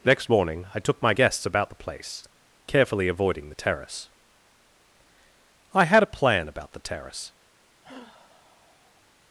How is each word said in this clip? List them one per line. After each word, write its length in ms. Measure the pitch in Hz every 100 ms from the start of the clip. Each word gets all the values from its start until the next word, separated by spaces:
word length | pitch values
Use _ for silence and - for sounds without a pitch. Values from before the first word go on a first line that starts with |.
Next 280 | 123 135 -
morning 360 | 110 85 80 92
I 60 | 107
took 220 | - -
my 120 | 117
guests 360 | 104 120 - 101
about 240 | 101 101
the 120 | -
place; 460 | - - - - - _ _ _ -
carefully 420 | 143 127 104 92
avoiding 400 | 90 95 85 76
the 140 | -
terrace. 480 | - 78 - - - _ _ _ _ _ _ _ _ _ _ _ _ _ _ _ _
I 140 | 185 165
had 180 | 220
a 140 | 202 -
plan 320 | 131 98 76
about 240 | 76 73
the 60 | -
terrace. 520 | - 80 65 - - _ _ _ _ _ - 262 233 - _ _ _ _ _ _ _ _ _ _ _